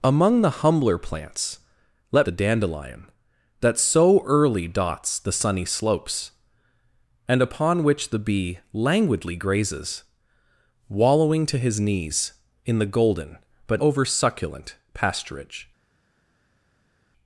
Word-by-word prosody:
Among 180 - +5
the 195 - +1
humbler 155 - +3
plants, - - -7 0.5
let - - +4
the 90 - -4
dandelion 85 - -3 0.5
that 120 -1 +2
so 165 +12 +6
early 135 - +2
dots 85 - -3
the - - -5
sunny 95 -3 0
slopes, 95 - -2 1.0
and 125 +1 +3
upon 160 +6 0
which 145 -1 +1
the 110 - -2
bee 95 -4 -3
languidly 130 - 0
grazes, 100 +3 -3 0.8
wallowing 155 +9 +3
to 145 -1 -1
his 120 -4 -1
knees 95 -7 -1 0.3
in 115 -2 -1
the 105 - +1
golden 100 -6 -1 0.3
but - - -2
over 140 -3 +2
succulent - - -2 0.2
pasturage. 70 +2 -5
115 Hz, 110 wpm, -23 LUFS, 95-150 Hz, 1.0 s, so